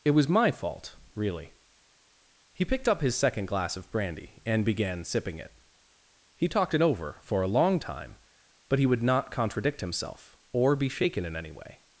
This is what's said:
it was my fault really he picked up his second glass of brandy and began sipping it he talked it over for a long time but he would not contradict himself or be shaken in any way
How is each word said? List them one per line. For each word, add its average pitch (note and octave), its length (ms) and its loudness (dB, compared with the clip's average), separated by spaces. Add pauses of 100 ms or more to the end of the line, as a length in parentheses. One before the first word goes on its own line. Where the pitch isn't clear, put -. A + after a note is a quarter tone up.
it D3 80 4
was D3 160 6
my G3 240 4
fault - 460 -8 (180)
really F#2 380 -4 (1000)
he F3+ 120 0
picked C4 220 -2
up G3+ 140 2
his C3 140 0
second A2 300 0
glass F#2 320 -2
of F#2+ 140 -14
brandy F#2 540 -4
and A2 200 2
began G2 380 0
sipping F2+ 340 -4
it - 160 -14 (800)
he F3+ 120 0
talked F#3+ 260 0
it D#3 80 4
over F2 400 0
for G2 200 0
a F#2+ 60 0
long D#3 320 2
time - 380 -10 (500)
but C#3 120 2
he C#3 60 6
would B2 180 2
not B2+ 280 2
contradict A#2 500 -2
himself - 560 -8 (140)
or B2+ 240 4
be C#3 140 -2
shaken - 340 -2
in E2 120 -6
any D#2+ 160 -8
way - 320 -18 (160)